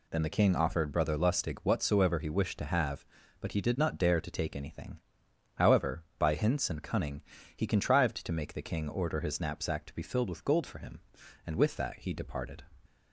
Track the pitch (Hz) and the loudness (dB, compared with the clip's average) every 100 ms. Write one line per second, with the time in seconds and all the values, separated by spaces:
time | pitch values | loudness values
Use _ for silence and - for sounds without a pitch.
0 | _ 82 78 - 101 82 80 87 76 78 | _ -2 0 4 4 4 2 2 0 0
1 | 78 76 90 - - 71 92 120 - 101 | 0 2 2 2 -4 -4 0 0 2 4
2 | 92 82 78 85 92 - 73 85 73 69 | 4 2 0 -2 -2 -4 -2 0 0 -4
3 | _ - - _ 101 104 107 123 151 80 | _ -20 -20 _ -4 0 0 0 0 2
4 | 87 85 - - 78 73 69 - - 80 | 2 2 0 -4 -4 -4 -8 -10 -12 -14
5 | _ _ _ _ _ - 90 120 73 69 | _ _ _ _ _ 2 4 6 2 -6
6 | - _ 78 76 107 123 - 78 - 113 | -12 _ 0 4 2 0 -2 -4 -2 -2
7 | 76 73 - - - - 110 107 - 131 | -2 -6 -14 -20 -20 -6 2 2 4 4
8 | 123 - - 82 76 - - 82 76 - | 4 0 -4 -2 -2 -6 -4 -4 -2 -2
9 | 85 80 76 - 78 76 - 76 - - | -2 0 -2 -2 -4 -4 -4 -4 -6 -10
10 | - 127 110 85 - 165 - - - - | -4 -2 -2 -4 0 0 -2 -10 -12 -14
11 | _ - - - - 80 143 - 64 - | _ -20 -20 -12 -6 0 0 0 -6 -4
12 | 95 80 - 65 65 69 - - - _ | -6 -6 -6 -6 -8 -10 -16 -20 -20 _
13 | _ | _